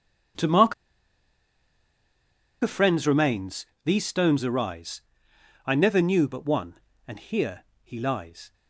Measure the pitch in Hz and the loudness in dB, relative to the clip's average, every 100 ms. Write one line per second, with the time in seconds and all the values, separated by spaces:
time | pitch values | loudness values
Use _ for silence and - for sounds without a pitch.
0 | _ _ _ - 160 170 226 - _ _ | _ _ _ -4 0 4 4 0 _ _
1 | _ _ _ _ _ _ _ _ _ _ | _ _ _ _ _ _ _ _ _ _
2 | _ _ _ _ _ _ - - 196 165 | _ _ _ _ _ _ -6 2 2 4
3 | 139 143 151 107 95 - - _ 151 202 | 2 2 2 0 -6 -12 -16 _ -2 -2
4 | - - 175 143 127 123 104 85 85 - | -2 0 2 2 0 -2 -4 -8 -14 -18
5 | _ _ _ _ _ _ - 135 202 190 | _ _ _ _ _ _ -2 2 4 2
6 | 175 190 139 - - 120 87 - _ _ | 2 2 0 -4 -4 -4 -4 -18 _ _
7 | - 113 - 220 123 90 _ _ _ 117 | -16 -16 -6 -4 -4 -8 _ _ _ -6
8 | 131 120 82 85 - _ | -4 -4 -10 -20 -20 _